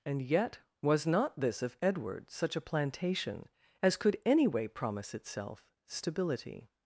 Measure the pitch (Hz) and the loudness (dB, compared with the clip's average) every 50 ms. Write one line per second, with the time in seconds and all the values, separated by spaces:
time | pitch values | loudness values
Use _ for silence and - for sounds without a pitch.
0 | _ 151 143 139 131 123 151 180 226 - - - _ _ _ _ - 143 151 147 | _ -4 -4 -4 0 2 2 2 2 0 -6 -14 _ _ _ _ 2 2 2 4
1 | 147 160 160 190 262 302 - - 135 123 107 - 127 123 - _ - 190 196 175 | 4 2 2 2 2 0 -2 -2 -2 -2 0 0 -4 -6 -4 _ 0 0 0 0
2 | 110 98 98 - 135 - - - 170 160 - 160 - - - 151 143 139 - - | -4 -6 -8 -8 -10 -14 -6 -4 -4 -2 -2 -4 -4 -2 -2 0 0 -2 -2 -2
3 | - 180 185 - - 120 98 87 - - _ _ _ _ _ _ - 190 180 - | -2 -2 -2 -2 -4 -6 -6 -8 -12 -16 _ _ _ _ _ _ 2 2 2 4
4 | - 208 185 - _ 220 277 320 294 233 123 110 113 107 _ - 135 113 104 101 | 4 4 4 4 _ 4 6 6 6 4 2 0 -2 -4 _ -4 -4 -2 -2 -4
5 | 98 - - 110 _ - - 107 101 101 110 - _ _ _ _ _ _ - - | -6 -8 -10 -10 _ -8 -8 -6 -6 -8 -10 -14 _ _ _ _ _ _ -12 -6
6 | - 170 156 190 185 170 131 - - 123 - - - _ _ _ _ | -6 -4 -2 -2 -2 -2 -2 -4 -4 -12 -14 -14 -16 _ _ _ _